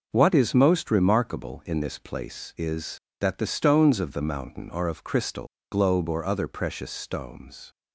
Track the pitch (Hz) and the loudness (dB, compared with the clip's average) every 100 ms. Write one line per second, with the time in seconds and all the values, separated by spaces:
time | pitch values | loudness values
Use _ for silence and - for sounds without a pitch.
0 | _ 113 160 147 117 127 143 175 - 107 | _ 4 6 6 4 6 6 4 2 4
1 | 92 110 120 65 64 69 - 78 73 - | 4 4 0 -6 -8 -10 -4 -2 -2 -8
2 | - 67 58 - - - 82 80 - - | -10 -8 -8 -12 -14 -6 -4 -4 -8 -14
3 | _ _ 98 - 107 - 151 151 156 110 | _ _ -4 -2 -6 0 2 6 4 4
4 | 82 73 76 73 65 - - 85 87 80 | -2 -2 -4 -4 -8 -10 -8 -4 -4 -4
5 | - 123 - - - _ _ 101 98 90 | -4 -4 -4 -10 -14 _ _ 0 2 2
6 | 82 80 82 101 78 - 82 - - - | 0 -4 -2 -4 -4 -4 -6 -6 -10 -10
7 | - 80 64 64 65 - - _ _ | -8 -8 -8 -14 -16 -18 -20 _ _